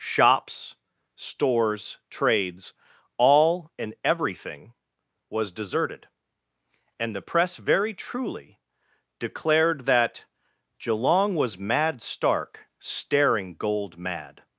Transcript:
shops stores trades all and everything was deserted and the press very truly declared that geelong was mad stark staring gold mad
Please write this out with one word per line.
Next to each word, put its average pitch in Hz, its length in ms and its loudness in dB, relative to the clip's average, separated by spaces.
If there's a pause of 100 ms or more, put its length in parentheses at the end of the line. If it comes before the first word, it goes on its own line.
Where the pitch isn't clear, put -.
shops - 680 2 (420)
stores 113 840 0 (100)
trades 98 640 0 (440)
all 151 600 4
and 110 160 -6 (100)
everything 113 720 -4 (560)
was 107 220 -2
deserted 107 560 -6 (920)
and 117 160 -4
the 98 60 -4
press 175 380 0
very 185 360 0
truly 113 680 -8 (600)
declared 156 640 0
that 120 400 2 (540)
geelong 160 580 0
was 120 220 -2
mad 131 420 -2
stark - 680 -4 (140)
staring 113 760 -2
gold 104 420 -2
mad 82 440 -8 (180)